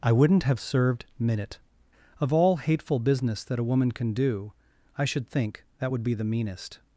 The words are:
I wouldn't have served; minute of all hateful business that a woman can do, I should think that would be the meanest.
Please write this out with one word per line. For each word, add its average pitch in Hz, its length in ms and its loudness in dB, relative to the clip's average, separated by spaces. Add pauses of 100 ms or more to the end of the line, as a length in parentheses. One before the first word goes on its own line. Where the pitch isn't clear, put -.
I 120 80 2
wouldn't 151 320 6
have 127 160 0
served; 127 460 -2 (140)
minute 113 400 -4 (600)
of 139 140 0
all 175 240 4
hateful 151 420 0
business 127 440 0
that 123 160 -6
a 120 40 -2
woman 127 280 2
can 113 220 -4
do, 107 400 -2 (440)
I 143 80 0
should 135 220 -4
think 113 360 -4 (160)
that 131 120 -4
would 120 140 -4
be 120 100 0
the 110 100 -4
meanest. 107 560 -4 (160)